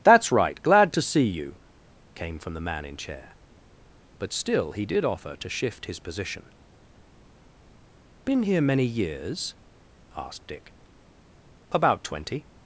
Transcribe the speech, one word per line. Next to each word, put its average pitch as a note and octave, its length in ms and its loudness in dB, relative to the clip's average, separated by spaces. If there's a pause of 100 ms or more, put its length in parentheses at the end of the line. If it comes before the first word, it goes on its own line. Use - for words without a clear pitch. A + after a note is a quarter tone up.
"That's A3+ 280 8
right; F#2 320 2
glad G3 300 6
to - 80 0
see D3 240 2
you," D#2+ 340 -6 (560)
came E2 240 -10
from E2+ 140 -10
the D#2+ 60 -8
man E2 260 -6
in C#2+ 120 -14
chair; C#2 380 -14 (840)
but - 140 -8
still B2 380 -2
he G2+ 140 -6
did F#3 200 -2
offer E2 300 -4
to - 140 -12
shift - 360 -6
his - 140 -10
position. - 500 -10 (1800)
"Been C4 180 2
here F#3+ 180 2
many C3+ 240 4
years?" G2+ 720 -4 (600)
asked C2+ 300 -12
Dick. - 260 -14 (1000)
"About E3 320 2
twenty." D#2 440 -8 (180)